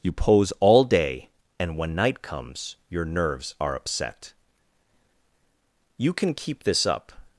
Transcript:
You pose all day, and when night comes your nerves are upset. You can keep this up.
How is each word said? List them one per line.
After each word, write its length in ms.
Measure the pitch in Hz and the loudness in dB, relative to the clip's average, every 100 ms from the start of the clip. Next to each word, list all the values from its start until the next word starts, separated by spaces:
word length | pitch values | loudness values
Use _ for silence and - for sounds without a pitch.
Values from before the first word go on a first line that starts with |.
You 80 | 90 | -4
pose 400 | - - 104 98 - | 0 4 6 4 2
all 240 | 98 120 | 6 8
day, 460 | 127 98 73 64 - _ _ _ | 6 2 0 -6 -14 _ _ _
and 180 | 90 80 | -6 -4
when 180 | 80 | -4
night 280 | 80 117 131 | 0 -2 -2
comes 540 | - 71 62 65 - - _ | -10 -12 -12 -14 -14 -16 _
your 160 | 87 | -6
nerves 500 | 82 85 82 67 - - | -4 -2 -2 -4 -12 -6
are 160 | 73 65 | -4 -4
upset. 560 | - - 62 - - _ _ _ _ _ _ _ _ _ _ _ _ _ _ _ _ - | -8 -6 -6 -10 -20 _ _ _ _ _ _ _ _ _ _ _ _ _ _ _ _ -2
You 160 | 131 | -2
can 200 | 185 190 | 0 -2
keep 300 | 147 - 143 | -2 -8 -4
this 220 | - - 98 | -2 0 0
up. 260 | 71 - - - | -2 -6 -20 -20